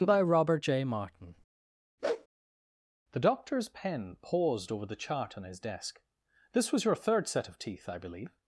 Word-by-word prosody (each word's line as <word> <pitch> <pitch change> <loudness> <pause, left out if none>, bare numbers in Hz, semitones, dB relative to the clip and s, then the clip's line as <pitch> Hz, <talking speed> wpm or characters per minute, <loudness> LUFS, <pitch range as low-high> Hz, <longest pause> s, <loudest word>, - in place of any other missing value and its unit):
by 200 0 +8
Robert 165 -3 +5
J. 135 -3 +2
Martin 95 -8 -5 1.8
The - - -2
doctor's 255 -6 +2
pen 130 - -6
paused 160 - +1
over 105 -2 -3
the 105 - -8
chart 130 -4 -4
on 100 - -9
his 90 0 -12
desk, - - -7 0.5
"This 235 -1 +3
was 265 -7 +3
your 215 - +6
third 220 -4 +2
set - - 0
of - - -19
teeth, - - -9
I 90 - -5
believe?" 90 -1 -11
135 Hz, 165 wpm, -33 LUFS, -, 1.8 s, by